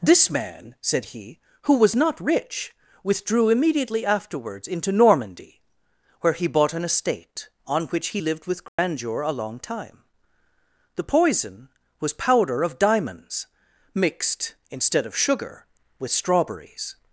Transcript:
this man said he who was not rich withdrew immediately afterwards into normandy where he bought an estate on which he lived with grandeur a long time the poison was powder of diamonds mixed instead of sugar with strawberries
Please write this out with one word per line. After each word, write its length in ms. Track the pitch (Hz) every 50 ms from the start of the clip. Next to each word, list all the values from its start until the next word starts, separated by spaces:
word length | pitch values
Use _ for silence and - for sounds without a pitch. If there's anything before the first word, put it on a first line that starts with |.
| 170
this 280 | 247 349 - - -
man 420 | 156 135 110 92 87 80 90 117 - _
said 240 | - - - 131 120
he 320 | - - 117 98 107 - _ _ _ _ _ _
who 140 | - 285
was 180 | 247 220 208 -
not 240 | 240 302 330 - -
rich 560 | 170 247 330 277 - - - - - - _ _ _ _ _ _ _
withdrew 460 | 190 196 - _ - 214 233 226 220
immediately 540 | 226 240 294 320 311 294 262 - 220 226 220
afterwards 640 | 208 208 196 - _ - 139 113 110 98 98 -
into 240 | - 185 170 - 196
normandy 720 | 196 208 240 226 185 139 113 98 90 - - - _ _ _ _ _ _ _ _ _ _ _ _ _ _
where 120 | - 170 151
he 140 | - 180
bought 260 | 156 - 156 151 147 -
an 100 | 165 175
estate 680 | 165 - - _ 185 131 85 - _ _ - - _ _ _ _
on 180 | - 139 160 170
which 220 | 131 - 170 -
he 140 | - - 208
lived 280 | 160 156 160 156 -
with 160 | 180 180 -
grandeur 580 | _ - _ - 180 180 160 127 117 117 110 131
a 100 | 147 156
long 260 | 147 120 110 110 113 127
time 460 | - - 233 220 147 - 80 _ _ _ _ _ _ _ _ _ _ _ _ _ _ _ _ _ _ _ _
the 80 | -
poison 680 | 170 - - 311 349 320 220 - - 104 92 104 127 _ _ _ _ _ _ _
was 140 | 156 151
powder 500 | - - - - 254 240 190 139 123 127
of 160 | 160 170 139 _
diamonds 680 | 202 208 226 220 170 107 90 82 _ _ - - - _ _ _ _ _ _ _ _ _
mixed 600 | _ 190 190 160 - _ - - - _ - - - _ _ _
instead 340 | - 131 - - - 151 120
of 120 | 110 -
sugar 500 | - - - 277 214 104 80 - - _ _ _ _ _ _ _ _
with 140 | 131 123
strawberries 840 | - - - 180 180 180 151 - 104 80 73 - _ - - - - _ _ _